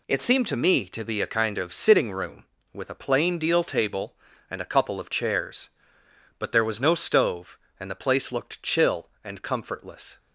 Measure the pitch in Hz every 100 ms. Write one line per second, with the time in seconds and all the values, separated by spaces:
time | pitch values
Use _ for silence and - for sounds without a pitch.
0 | - 135 - 262 - 120 160 160 92 -
1 | 110 107 95 110 110 101 90 - - 190
2 | 117 95 87 - _ _ _ - 95 -
3 | - 135 170 175 156 175 170 131 107 98
4 | 104 _ _ _ _ 92 90 139 - 98
5 | - - 117 98 87 - - _ _ _
6 | _ _ _ _ 107 117 113 107 139 170
7 | - 143 110 87 90 - _ _ 95 95
8 | 135 135 - 123 - - - - 147 87
9 | - _ 104 101 - 123 - - 92 85
10 | - - _